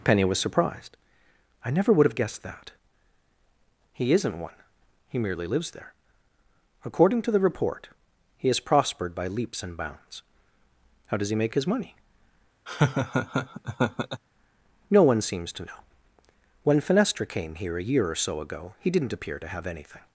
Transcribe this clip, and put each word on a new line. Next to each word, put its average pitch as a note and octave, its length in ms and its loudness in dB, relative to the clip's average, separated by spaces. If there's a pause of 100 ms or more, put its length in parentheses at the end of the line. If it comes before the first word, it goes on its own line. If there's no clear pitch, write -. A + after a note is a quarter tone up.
Penny G#2 220 4
was F#2 140 0
surprised. - 580 -2 (640)
"I B2 60 -6
never F#3+ 220 2
would D3+ 140 8
have A#2+ 100 0
guessed A2+ 280 -4
that." - 280 -16 (1200)
"He B2 200 2
isn't A#2 260 0
one. D#2+ 160 -10 (520)
He B2+ 120 -4
merely F2+ 260 -2
lives C3+ 260 -4
there. - 220 -20 (920)
According F#3+ 400 4
to A#3 80 0
the G#3 80 2
report, - 500 0 (460)
he - 120 -2
has B2 120 2
prospered G#2+ 540 2
by F2+ 140 -4
leaps G#2+ 340 -6
and F2+ 160 -10
bounds." D#2 460 -10 (840)
"How A2 100 -2
does G2+ 120 -2
he A2 60 -2
make A2 180 0
his C#3 140 0
money?" G#3+ 300 -4 (3000)
"No G3+ 140 8
one A#2 180 6
seems E2+ 320 -6
to - 120 -12
know. - 140 -18 (840)
When D3 160 4
Fenestra F#3 480 2
came D#2+ 260 -6
here E2+ 240 -6
a F2+ 60 -6
year A2+ 260 2
or D#2+ 60 -4
so D#2 240 -4
ago D#2+ 400 -12
he F3+ 100 -2
didn't C#3+ 240 0
appear D2+ 240 -8
to E2+ 100 -12
have F2+ 200 -8
anything. D#2+ 340 -12 (120)